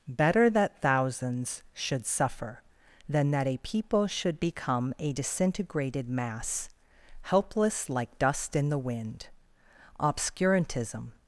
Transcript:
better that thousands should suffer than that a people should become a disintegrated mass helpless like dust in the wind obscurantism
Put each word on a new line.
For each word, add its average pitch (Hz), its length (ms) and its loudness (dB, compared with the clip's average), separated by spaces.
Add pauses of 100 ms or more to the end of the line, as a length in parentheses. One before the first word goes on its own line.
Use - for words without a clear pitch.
better 165 420 4
that 214 320 2
thousands 131 800 0 (120)
should - 320 -4
suffer - 580 -2 (440)
than 143 240 2
that 139 160 2
a 131 100 0
people 214 500 0
should 175 320 -2
become 131 600 -2
a 147 140 -2
disintegrated 143 960 -2
mass 120 600 -4 (540)
helpless 214 640 2
like 123 300 -4
dust - 360 0
in 143 140 2
the 147 100 0
wind 117 480 -6 (720)
obscurantism 147 1080 0 (180)